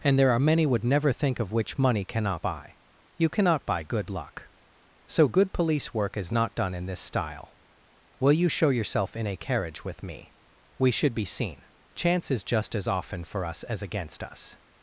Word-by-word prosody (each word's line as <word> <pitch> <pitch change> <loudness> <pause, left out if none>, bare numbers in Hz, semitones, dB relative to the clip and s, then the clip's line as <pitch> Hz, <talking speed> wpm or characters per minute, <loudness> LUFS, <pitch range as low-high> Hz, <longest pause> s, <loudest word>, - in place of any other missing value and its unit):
And 140 -1 +5
there 135 -1 +6
are 120 - +3
many 155 +3 +4
would 120 -6 +1
never 145 +3 +3
think 135 -3 -1
of 110 -5 -3
which 115 -1 -1
money 125 -7 +3
cannot 100 -3 -3
buy. - - -6 0.4
You 165 -1 +3
cannot 170 -5 +2
buy 85 - -1
good 105 +4 -4
luck. 90 -7 -9 0.6
So 155 - +5
good 190 +6 +3
police 155 -6 +1
work 105 -2 -2
is 100 0 -4
not 115 -1 +1
done 95 -1 -2
in 90 +1 -6
this 95 -1 -4
style. - - -4 0.6
Will 140 +2 +6
you 175 +3 +3
show 155 -1 +4
yourself 110 -5 0
in 115 -2 -3
a 100 -2 -3
carriage 115 - -3
with - - -9
me? - - -12 0.4
We 130 -1 +4
should 125 +1 +3
be 110 - -2
seen. 90 - -1 0.3
Chance 175 -2 +1
is 120 -7 0
just 110 -1 0
as 100 - -2
often 90 -2 -3
for 95 +1 -5
us 85 -1 -5
as - - -5
against - - -5
us." - - -6
120 Hz, 200 wpm, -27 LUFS, 100-145 Hz, 0.6 s, there